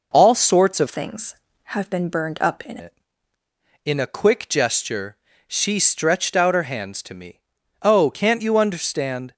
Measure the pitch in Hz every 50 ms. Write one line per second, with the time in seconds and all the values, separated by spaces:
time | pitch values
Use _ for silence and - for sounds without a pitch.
0 | _ _ - 139 180 220 247 - - - 185 180 190 185 - - 151 123 - -
1 | - - - 208 - - - _ _ _ _ _ _ - - 214 190 _ - 175
2 | 180 165 170 165 160 160 151 - - - - _ - 302 - - 170 175 _ _
3 | _ _ _ _ _ _ _ _ _ _ _ _ _ _ _ _ _ 147 147 143
4 | 131 - - - - 202 233 - - _ - 147 127 113 - - - - 117 104
5 | 98 101 - _ _ _ _ _ _ _ - - - 202 208 196 - - - -
6 | - 156 175 - - - - 190 175 180 180 180 156 123 135 113 101 98 98 -
7 | - - 95 90 90 87 - _ _ _ _ _ _ _ _ _ - 202 220 202
8 | 160 135 - - 202 214 233 233 220 220 220 214 214 208 180 160 - - - 156
9 | 139 135 131 127 127 127 _